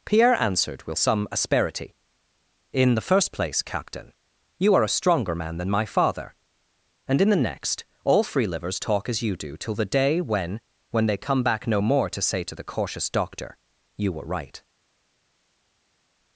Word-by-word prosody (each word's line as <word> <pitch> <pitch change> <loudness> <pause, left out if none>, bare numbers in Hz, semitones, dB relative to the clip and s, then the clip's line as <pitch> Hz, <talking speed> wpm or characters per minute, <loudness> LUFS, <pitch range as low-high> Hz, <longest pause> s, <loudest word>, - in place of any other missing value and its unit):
Pierre 235 +4 +6
answered 95 - 0
with - - -3
some 105 -1 +2
asperity: - - 0 0.8
"In 130 -2 +4
the 110 - 0
first 190 - +3
place, - - 0
captain, - - -9 0.4
you 205 +2 +4
are - - +6
a - - +2
stronger 125 - +2
man 80 0 -6
than 90 +2 -4
my 100 +2 +1
father; - - -1 0.7
and 135 +4 +2
in 200 - +5
the 200 -10 +4
next, 85 - -3 0.2
all - - +5
free - - 0
livers 90 +2 -4
talk 105 0 -1
as 115 -1 -1
you 100 -5 -1
do 75 -1 -9
till 110 +4 -5
the 110 - -1
day 135 - +2
when, 105 - -3 0.3
when 110 -2 +2
they 105 -2 +1
come 135 +1 0
back 120 -1 0
no 105 -3 +2
more 135 +7 +2
to 100 - -6
say 95 -1 +1
to 85 - -8
the - - -11
cautious - - -3
doctor: - - -4 0.4
'You 100 -3 -1
were 80 - -9
right. 80 -5 -7
110 Hz, 175 wpm, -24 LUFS, 95-135 Hz, 0.8 s, Pierre